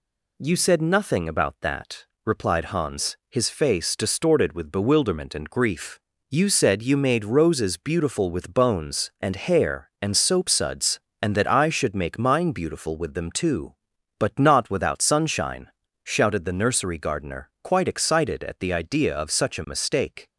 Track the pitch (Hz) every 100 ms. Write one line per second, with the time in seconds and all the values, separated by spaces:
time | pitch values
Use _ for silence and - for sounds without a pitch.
0 | _ _ _ _ 135 180 - 170 160 196
1 | 202 107 82 82 73 - 80 69 - -
2 | _ _ - 104 110 82 78 95 76 71
3 | - - _ 127 110 - 147 90 - -
4 | 110 - 165 156 90 82 76 95 110 151
5 | 120 80 69 78 78 - 120 85 - -
6 | _ _ _ 143 202 - 127 98 120 143
7 | 139 117 104 135 165 147 98 87 139 170
8 | 147 - 92 87 - 127 127 95 76 69
9 | - _ 101 92 - 170 87 69 - _
10 | 101 101 - 185 175 - 78 69 - -
11 | _ _ 107 101 82 123 156 151 120 95
12 | 82 - 123 147 175 104 80 - 80 78
13 | 82 85 85 - 170 107 67 _ _ _
14 | _ _ 110 - 143 139 - 98 87 71
15 | - 151 156 - 71 64 62 _ _ _
16 | - - 110 101 85 90 113 127 95 80
17 | 80 76 73 67 - _ - 185 180 -
18 | - 165 147 67 71 - 92 87 82 147
19 | 113 71 76 - 139 - 78 67 - 147
20 | 104 - -